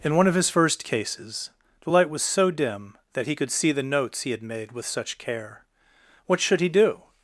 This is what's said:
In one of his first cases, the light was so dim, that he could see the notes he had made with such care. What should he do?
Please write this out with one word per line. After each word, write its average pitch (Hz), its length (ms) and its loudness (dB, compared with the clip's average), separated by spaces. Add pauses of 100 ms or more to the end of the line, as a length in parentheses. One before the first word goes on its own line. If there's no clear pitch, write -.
In 151 120 0
one 185 120 6
of 175 60 4
his 180 160 2
first 165 360 2
cases, - 680 -6 (340)
the 160 80 -6
light 170 200 6
was 151 120 -6
so 185 300 2
dim, 104 440 -4 (180)
that 120 140 -4
he 147 80 -2
could 135 160 -4
see 160 200 2
the 139 100 0
notes 135 420 -2
he 131 80 -4
had 113 120 -6
made 113 300 -10
with 120 120 -10
such - 320 -8
care. 110 460 -8 (640)
What 180 140 2
should 185 180 2
he 180 80 2
do? 185 360 2 (200)